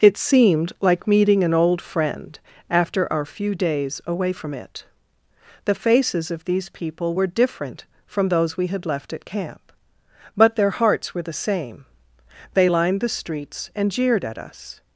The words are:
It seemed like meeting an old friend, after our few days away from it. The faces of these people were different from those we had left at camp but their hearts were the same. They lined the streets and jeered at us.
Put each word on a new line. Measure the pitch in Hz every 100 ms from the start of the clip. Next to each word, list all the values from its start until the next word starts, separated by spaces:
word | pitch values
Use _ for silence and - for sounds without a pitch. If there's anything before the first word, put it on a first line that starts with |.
It | 208 208
seemed | - 262 226 156 170 -
like | 190 175
meeting | - 208 208 202
an | 170
old | 165 175 180
friend, | - 170 151 - - 156 _ - _
after | 175 170 196 180
our | 160
few | 147 - 202
days | 190 175 147 139 - -
away | 175 185
from | 180 151
it. | 139 98 - - _ _ _ _ _ - -
The | -
faces | 196 226 247 254 175 160
of | 165
these | - 185 180
people | - 160 - 170
were | 170 190
different | 208 247 - 139 - - _
from | _ - 190
those | 170 165
we | 170 180
had | 190
left | 175 143 -
at | 165
camp | - 208 180 - _ _ _ _ _ _ - -
but | 220
their | 220 202
hearts | - 226 160 -
were | 180
the | 160
same. | 156 - 190 123 107 - _ _ _ _ - -
They | 190 180
lined | 170 175 196
the | 233
streets | - - 156 147 - -
and | - 202
jeered | 214 254 220
at | 123 110
us. | - - - - _